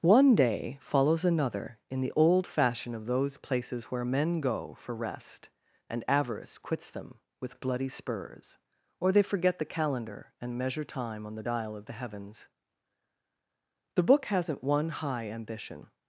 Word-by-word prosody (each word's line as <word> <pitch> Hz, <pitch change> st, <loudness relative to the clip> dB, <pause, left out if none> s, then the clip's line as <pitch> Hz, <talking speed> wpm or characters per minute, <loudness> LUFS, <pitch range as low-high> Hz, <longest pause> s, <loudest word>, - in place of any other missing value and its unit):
One 245 Hz, +10 st, +9 dB
day 125 Hz, -, +2 dB
follows 150 Hz, +4 st, +3 dB
another 135 Hz, -, 0 dB
in 130 Hz, 0 st, -2 dB
the 130 Hz, -, -1 dB
old 175 Hz, +4 st, +6 dB
fashion 120 Hz, -4 st, +1 dB
of 110 Hz, -1 st, -8 dB
those 135 Hz, +3 st, 0 dB
places 125 Hz, -3 st, -3 dB
where 125 Hz, -1 st, -3 dB
men 150 Hz, +7 st, +1 dB
go 130 Hz, -5 st, -2 dB
for 120 Hz, -, -8 dB
rest 115 Hz, -1 st, -8 dB, 0.4 s
and 115 Hz, 0 st, -4 dB
avarice 125 Hz, -7 st, 0 dB
quits -, -, -5 dB
them -, -, -11 dB, 0.2 s
with 125 Hz, +1 st, -9 dB
bloody 130 Hz, 0 st, -1 dB
spurs 130 Hz, -, -7 dB, 0.4 s
or 185 Hz, -, +4 dB
they 205 Hz, +2 st, +8 dB
forget 185 Hz, -2 st, +1 dB
the 155 Hz, -, -1 dB
calendar 130 Hz, -11 st, -3 dB
and 120 Hz, 0 st, -5 dB
measure 130 Hz, +4 st, -2 dB
time 115 Hz, -7 st, -6 dB
on 105 Hz, -, -9 dB
the 110 Hz, -, -8 dB
dial 115 Hz, -2 st, -3 dB
of 105 Hz, -, -11 dB
the -, -, -11 dB
heavens. 105 Hz, -3 st, -10 dB, 1.5 s
The 180 Hz, -, +5 dB
book 270 Hz, +8 st, +6 dB
hasn't 175 Hz, -9 st, -1 dB
one 145 Hz, +3 st, +2 dB
high 130 Hz, -9 st, -4 dB
ambition. 110 Hz, 0 st, -9 dB
130 Hz, 160 wpm, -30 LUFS, 115-155 Hz, 1.5 s, One